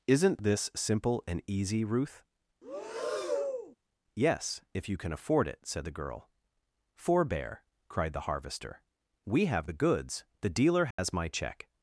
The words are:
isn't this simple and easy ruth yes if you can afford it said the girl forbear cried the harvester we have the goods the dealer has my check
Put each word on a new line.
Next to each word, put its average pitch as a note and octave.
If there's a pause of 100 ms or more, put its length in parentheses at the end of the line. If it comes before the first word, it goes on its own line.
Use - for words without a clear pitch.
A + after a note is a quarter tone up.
isn't D#3
this G#2
simple A2+
and F2
easy G2+
ruth A#2 (1900)
yes B2+ (120)
if F#2
you G2
can E2
afford A2+
it -
said D#2
the D2+
girl C2+ (640)
forbear F#2+ (240)
cried D#2+
the C#2+
harvester C#2 (420)
we D3+
have F#2
the D#2+
goods F#2 (160)
the G#2
dealer E3+
has F#2
my E2+
check - (140)